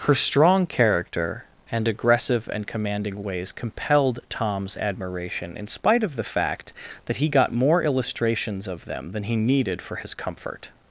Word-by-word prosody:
Her 145 - +5
strong 180 +8 +8
character 90 - 0 0.3
and 115 0 -1
aggressive 120 +1 +2
and 105 0 -5
commanding 105 -2 -4
ways 95 -2 -3
compelled 130 +2 0
Tom's 100 -3 -3
admiration 90 -3 -5
in 105 - -9
spite 220 - +2
of 175 -10 -3
the 110 - -3
fact - - -3 0.3
that - - -3
he 150 +5 +1
got 140 -3 +3
more 145 +9 +3
illustrations 115 -7 -1
of 90 -3 -8
them 85 - -8
than 105 0 -5
he 115 +3 -2
needed 110 -5 +1
for - - -9
his - - -5
comfort. - - -9
110 Hz, 160 wpm, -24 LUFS, 100-130 Hz, 0.3 s, strong